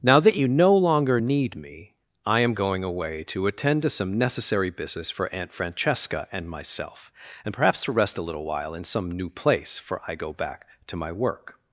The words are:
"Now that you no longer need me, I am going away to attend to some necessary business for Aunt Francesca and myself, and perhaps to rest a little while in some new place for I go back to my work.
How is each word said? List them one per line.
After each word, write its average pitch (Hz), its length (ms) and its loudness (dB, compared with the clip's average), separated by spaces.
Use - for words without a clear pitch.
"Now 131 160 8
that 202 160 6
you 139 120 2
no 170 280 6
longer 147 460 4
need 127 380 0
me, 76 380 -14
I 110 140 2
am 120 140 4
going 98 320 0
away 80 400 -6
to 95 220 -2
attend 143 340 0
to 151 80 0
some 95 280 -2
necessary 110 520 2
business 82 420 -6
for - 220 -4
Aunt 90 180 -8
Francesca 87 800 -2
and 85 180 -8
myself, - 640 -8
and - 100 -6
perhaps 165 300 2
to - 80 -2
rest 110 260 2
a 98 40 -6
little 80 240 -6
while 78 280 -4
in 85 120 -8
some 92 260 0
new 87 180 -4
place - 480 -2
for - 300 -8
I 85 80 -6
go 80 160 -8
back 78 340 -8
to - 80 -10
my 80 160 -4
work. 98 480 -4